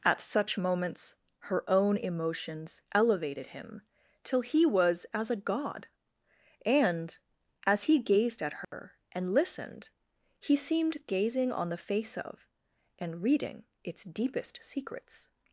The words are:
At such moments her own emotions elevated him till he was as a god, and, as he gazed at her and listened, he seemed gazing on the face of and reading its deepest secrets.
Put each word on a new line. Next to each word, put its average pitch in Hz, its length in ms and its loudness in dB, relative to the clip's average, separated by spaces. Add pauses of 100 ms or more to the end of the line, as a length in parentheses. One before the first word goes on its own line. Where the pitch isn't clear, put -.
At - 180 2
such - 380 2
moments 180 580 -4 (280)
her - 260 -4
own 202 280 4
emotions 165 840 -6 (100)
elevated 160 540 2
him - 340 -14 (420)
till 254 180 0
he 311 240 4
was 180 480 4
as 220 180 -2
a 240 40 0
god, 214 520 -6 (760)
and, 175 520 2 (480)
as 202 180 4
he 302 160 6
gazed 220 420 2
at 151 140 -4
her - 400 -14 (160)
and 185 220 -4
listened, - 560 -2 (500)
he - 160 2
seemed 320 520 0
gazing 233 440 0
on 175 180 -2
the 170 80 -6
face 208 400 -4
of - 300 -12 (500)
and 170 260 -6
reading - 400 0 (200)
its - 200 -8
deepest - 600 -4
secrets. - 680 -8 (240)